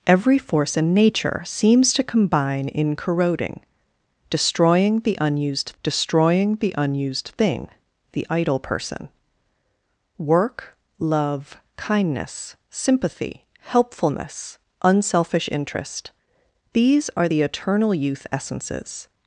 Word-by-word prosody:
Every 200 +10 +6
force 150 - -1
in 160 +2 +2
nature 215 -2 +3
seems 240 +6 +5
to 270 - +2
combine 145 - +1
in 150 0 -1
corroding, 175 0 -2 0.7
destroying 185 +6 +3
the 215 -4 -1
unused 145 -2 -1
destroying 170 +7 +2
the 210 -4 -2
unused 140 -2 -3
thing, - - 0 0.4
the - - -5
idle 165 -4 0
person. - - -7 1.1
Work, 175 - 0 0.2
love, 145 -3 -2 0.2
kindness, 195 - -3
sympathy, 260 -1 -2 0.2
helpfulness, 245 0 -2 0.2
unselfish 185 -3 +2
interest 145 -1 -6 0.6
these 270 +6 +3
are 170 0 +2
the 160 -2 +1
eternal 200 +8 0
youth 140 -4 -4
essences. 135 +1 -7
170 Hz, 100 wpm, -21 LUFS, 145-210 Hz, 1.1 s, Every